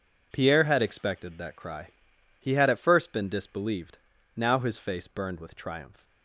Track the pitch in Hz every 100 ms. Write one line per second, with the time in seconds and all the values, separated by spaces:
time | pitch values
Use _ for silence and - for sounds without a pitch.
0 | _ _ _ - 135 151 151 139 110 -
1 | 104 92 90 82 85 - 85 78 76 _
2 | _ _ _ _ 135 135 139 117 - 175
3 | - 110 98 98 - 101 107 98 82 -
4 | _ _ _ - 117 127 120 107 - 90
5 | - - 95 87 82 - 95 82 65 -
6 | _ _